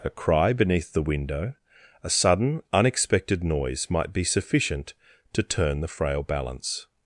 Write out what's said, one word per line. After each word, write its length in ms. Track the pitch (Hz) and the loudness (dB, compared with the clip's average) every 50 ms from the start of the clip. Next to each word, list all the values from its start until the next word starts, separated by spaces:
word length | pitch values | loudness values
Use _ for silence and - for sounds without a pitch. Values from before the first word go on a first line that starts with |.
| - | -6
A 60 | 78 | -8
cry 420 | _ - - - 82 78 85 107 | _ -4 0 2 4 4 4 2
beneath 420 | 127 123 110 92 90 87 80 - - | 4 2 2 2 2 0 0 -2 -2
the 100 | 82 76 | -2 0
window, 500 | 76 78 71 71 69 73 71 87 123 139 _ _ _ _ - - - _ _ - | 0 -2 -2 -2 -4 -4 -4 -6 -6 -8 _ _ _ _ -20 -20 -20 _ _ -6
a 60 | 80 | -4
sudden, 540 | - - - 95 90 95 113 135 156 160 _ _ - | -2 2 4 4 4 4 2 0 -2 -4 _ _ 2
unexpected 720 | 95 110 127 - - - - - 92 - - 101 85 87 | 4 4 4 2 0 0 2 2 0 2 0 -2 0 0
noise 440 | 82 78 71 67 64 65 - - - | 0 0 0 0 -2 -4 -6 -4 -2
might 220 | 90 82 - - | -2 -2 -2 -2
be 120 | 95 95 87 | -4 -2 -2
sufficient 680 | - - 98 - - - 147 - - 80 69 - - - _ _ _ - _ _ _ - | 0 0 -2 0 0 0 0 0 0 -4 -6 -6 -10 -16 _ _ _ -20 _ _ _ -4
to 100 | - 107 | -4 -2
turn 380 | _ - - 87 73 71 73 | _ -2 0 0 0 0 -2
the 120 | 80 82 - | -4 -6 -4
frail 300 | - 80 71 71 73 71 | -4 -2 -2 -2 -2 -2
balance. 640 | - 73 71 65 62 64 64 - - - - - _ _ _ _ | -4 -4 -4 -4 -6 -8 -8 -8 -8 -8 -8 -12 _ _ _ _